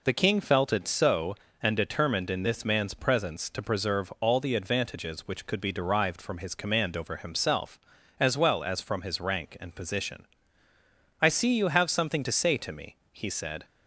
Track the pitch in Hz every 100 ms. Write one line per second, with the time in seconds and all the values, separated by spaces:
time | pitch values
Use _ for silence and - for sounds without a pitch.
0 | - 123 185 208 - 135 135 107 - -
1 | 147 90 82 101 _ _ 110 107 101 -
2 | 151 104 92 92 98 110 110 107 101 -
3 | - 123 95 82 - - 104 104 104 101
4 | 92 - 110 127 139 117 92 123 117 90
5 | 82 78 - 95 - 104 98 92 90 104
6 | 98 85 - 87 90 - 104 110 95 85
7 | 80 78 87 78 156 127 - - _ -
8 | _ _ 131 127 160 98 76 95 - 98
9 | 95 - 90 95 76 - 90 - 90 101
10 | - - - _ _ _ _ _ _ _
11 | _ _ 160 - 240 233 190 175 175 -
12 | 160 151 123 - 175 143 - 76 76 _
13 | _ - 104 - 80 78 - _